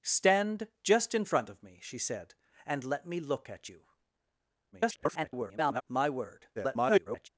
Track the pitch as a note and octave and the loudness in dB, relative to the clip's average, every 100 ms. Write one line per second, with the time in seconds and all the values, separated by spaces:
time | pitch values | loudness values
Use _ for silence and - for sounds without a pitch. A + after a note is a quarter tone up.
0 | - - F#3+ G3 G#3 G#3+ G#3+ _ - A3+ | -2 4 6 6 2 -4 -8 _ 4 4
1 | A3+ A3+ G3+ D3 G#2+ G2 G2 F2+ - A#2+ | 4 -2 2 0 0 -16 -20 -18 -12 -8
2 | - A2 E2+ - _ - - C#3+ B2+ C#3+ | -4 -6 -8 -20 _ -18 -6 -6 -2 -4
3 | F3 F3 C#3+ C#3 - F#2+ - E2+ _ _ | -4 -8 -2 -4 -4 -14 -14 -18 _ _
4 | _ _ _ _ _ _ _ F#3+ A3 - | _ _ _ _ _ _ _ -2 -2 0
5 | - - D#3 B2 G#2 F2+ D3+ B2 - B2+ | -4 -2 -6 -4 -4 0 0 0 -2 0
6 | D3 B2+ G2+ - - A2+ A#2 A#2 B2 G#3+ | 0 0 -8 -12 -12 -4 -4 0 4 4
7 | - - - | 2 -10 -10